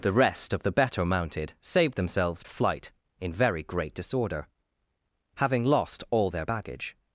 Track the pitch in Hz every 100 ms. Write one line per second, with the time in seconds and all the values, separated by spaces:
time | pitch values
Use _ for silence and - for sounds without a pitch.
0 | 101 101 120 - - 92 101 90 131 -
1 | 87 92 82 - 78 - - 185 160 -
2 | 90 98 87 82 - - 110 78 - _
3 | _ _ 90 85 123 85 76 87 78 -
4 | 87 131 107 80 - _ _ _ _ _
5 | _ _ _ - 135 127 123 143 85 -
6 | - 117 98 90 80 113 - 67 - -
7 | _